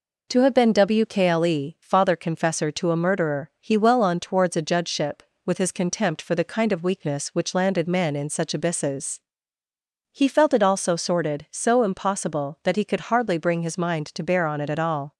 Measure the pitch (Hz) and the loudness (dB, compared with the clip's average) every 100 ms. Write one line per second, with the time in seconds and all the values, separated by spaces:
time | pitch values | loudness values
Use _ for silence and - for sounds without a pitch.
0 | _ _ _ 247 269 247 233 208 202 220 | _ _ _ 2 4 6 4 4 4 2
1 | 220 202 180 165 170 151 139 - _ 190 | 0 2 2 2 2 0 -4 -12 _ 2
2 | 190 165 165 160 165 - 156 - 175 165 | 2 0 -2 -2 -2 -2 -4 -2 -2 0
3 | 175 196 160 143 135 _ - 214 226 254 | 0 0 -2 -4 -8 _ -2 2 4 4
4 | 196 175 - 190 180 170 156 175 170 - | 2 0 -2 0 0 -2 -2 -2 -2 -4
5 | 147 - _ _ - 180 185 - 180 - | -4 -6 _ _ -6 -2 -2 -2 -4 0
6 | 202 160 - 175 - - 226 180 180 190 | -2 -2 -4 -2 -2 -2 0 0 -2 -2
7 | 151 143 - 175 170 185 190 180 170 180 | -4 -4 -4 -4 -2 0 0 0 0 0
8 | 170 143 147 - 160 160 170 175 147 139 | 0 -2 -4 -4 -4 -2 -4 -2 -4 -4
9 | - - _ _ _ _ _ _ _ _ | -8 -12 _ _ _ _ _ _ _ _
10 | _ - 277 - 302 240 196 196 - 170 | _ 0 2 4 4 4 2 2 -2 -2
11 | - 175 160 147 151 - 226 240 208 185 | 0 -2 -2 -6 -10 -4 2 2 2 -2
12 | 196 196 180 151 143 160 185 185 202 185 | -4 -4 -4 -4 -6 -4 -2 -2 -2 -4
13 | - 233 220 170 180 170 165 185 170 160 | 0 0 0 0 0 -2 -4 -4 -2 -4
14 | 147 - 165 180 160 147 147 156 165 151 | -6 -8 -2 0 0 -2 -4 -2 -2 -2
15 | 143 | -6